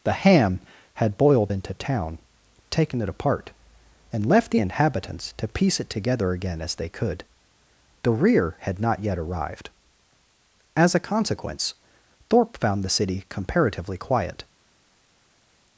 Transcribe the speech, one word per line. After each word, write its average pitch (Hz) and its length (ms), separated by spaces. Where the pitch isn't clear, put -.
The - 100
"ham" 120 480
had 110 220
boiled 127 360
into 98 220
town, 82 460
"taken 139 300
it 101 80
apart," 101 420
and 104 120
left 180 260
the 233 100
inhabitants 107 760
to 110 120
piece - 320
it - 80
together 110 420
again 90 300
as 82 160
they 82 100
could; - 380
the 120 100
"rear" 127 460
had 92 200
not 110 220
yet 101 160
arrived. 82 540
As 170 180
a 170 60
consequence, - 760
Thorpe 233 300
found 101 240
the 92 120
city 95 360
comparatively 98 680
quiet. - 480